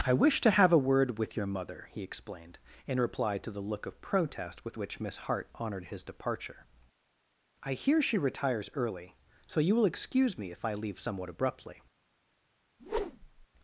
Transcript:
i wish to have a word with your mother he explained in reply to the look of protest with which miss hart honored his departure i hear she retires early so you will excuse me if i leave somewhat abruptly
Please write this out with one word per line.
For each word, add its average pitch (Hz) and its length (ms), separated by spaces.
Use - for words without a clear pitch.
i 127 100
wish 214 280
to 220 100
have 185 220
a 160 60
word 131 400
with 110 180
your 107 80
mother 92 460
he - 100
explained 87 560
in 127 120
reply 113 380
to 107 140
the 101 100
look 101 240
of - 160
protest 151 640
with 113 140
which 104 240
miss 104 160
hart 113 280
honored 101 320
his 95 180
departure - 640
i 135 80
hear 294 280
she 233 160
retires 131 580
early 95 420
so - 100
you 170 160
will 233 100
excuse 247 540
me 92 140
if - 120
i 110 100
leave 104 260
somewhat 95 280
abruptly - 520